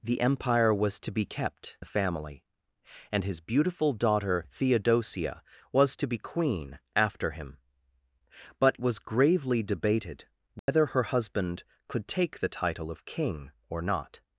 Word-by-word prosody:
The 120 Hz, +2 st, -1 dB
Empire 120 Hz, -3 st, +4 dB
was 105 Hz, 0 st, +2 dB
to -, -, -2 dB
be 110 Hz, -2 st, -1 dB
kept -, -, -6 dB
the -, -, -14 dB
family, 75 Hz, -8 st, -3 dB, 0.7 s
and 100 Hz, -2 st, +1 dB
his 95 Hz, -4 st, -3 dB
beautiful 150 Hz, -, +1 dB
daughter 105 Hz, -6 st, +1 dB
Theodosia 115 Hz, -3 st, +2 dB, 0.3 s
was 140 Hz, 0 st, +6 dB
to 145 Hz, -, -1 dB
be 120 Hz, -2 st, -2 dB
Queen 100 Hz, -, -3 dB, 0.2 s
after 105 Hz, -5 st, +2 dB
him; 75 Hz, -2 st, -12 dB, 1.0 s
but 135 Hz, 0 st, +6 dB
was 120 Hz, -3 st, +2 dB
gravely 130 Hz, -1 st, +3 dB
debated 105 Hz, -2 st, -1 dB, 0.3 s
whether 155 Hz, +2 st, +2 dB
her 130 Hz, -2 st, +1 dB
husband 100 Hz, -8 st, -1 dB, 0.2 s
could 105 Hz, -, -5 dB
take 180 Hz, -3 st, 0 dB
the -, -, -1 dB
title 85 Hz, -2 st, -3 dB
of 80 Hz, -2 st, -11 dB
King 70 Hz, -2 st, -4 dB, 0.2 s
or 85 Hz, 0 st, -5 dB
not. 85 Hz, -7 st, -3 dB
110 Hz, 140 wpm, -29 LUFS, 90-125 Hz, 1.0 s, was